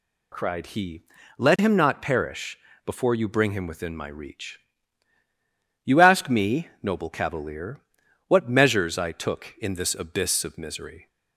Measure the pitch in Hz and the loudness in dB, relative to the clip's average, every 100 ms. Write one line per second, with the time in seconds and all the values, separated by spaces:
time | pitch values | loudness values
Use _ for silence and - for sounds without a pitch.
0 | _ _ _ - 98 87 80 107 92 82 | _ _ _ -6 -4 -4 -8 -8 -8 -10
1 | _ _ - - 123 185 214 202 147 - | _ _ -20 0 2 4 4 4 2 0
2 | - 123 73 67 - - _ - - - | 0 0 0 -8 -12 -14 _ -12 -10 -2
3 | 123 120 107 107 107 98 87 80 87 80 | 0 0 0 0 0 -2 -8 -8 -8 -8
4 | 73 73 71 - - - _ _ _ _ | -12 -12 -16 -14 -16 -16 _ _ _ _
5 | _ _ _ _ _ _ _ _ - 139 | _ _ _ _ _ _ _ _ 2 8
6 | 180 185 - 117 98 135 170 _ 104 87 | 8 6 2 2 2 0 -4 _ -4 -4
7 | 82 - 85 80 76 76 90 143 _ _ | -6 -4 -4 -4 -8 -10 -10 -12 _ _
8 | _ _ _ 185 123 123 139 113 82 85 | _ _ _ 2 4 4 4 4 0 -4
9 | 85 82 - 87 - - 104 87 90 - | -6 -4 -6 -6 -10 -8 -6 -4 -4 -6
10 | 82 101 87 - 80 - 80 - 78 78 | -6 -4 -2 -2 -4 -10 -12 -12 -14 -18
11 | _ _ _ | _ _ _